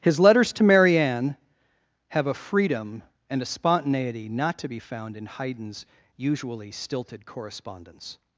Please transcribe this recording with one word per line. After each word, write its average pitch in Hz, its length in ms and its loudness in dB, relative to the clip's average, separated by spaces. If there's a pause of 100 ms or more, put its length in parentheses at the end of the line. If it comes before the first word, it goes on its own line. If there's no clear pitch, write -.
His 160 180 2
letters 214 340 8
to - 100 2
Marianne 160 720 4 (720)
have 151 160 -2
a 139 80 -2
freedom 117 680 -2 (260)
and 131 120 -4
a 123 40 -6
spontaneity 135 800 -2
not 131 320 -4
to 160 80 -10
be 120 140 -10
found 110 380 -12
in 107 100 -14
Haydn's 113 580 -10 (320)
usually 123 540 -6
stilted 117 540 -10
correspondence. 95 960 -16 (180)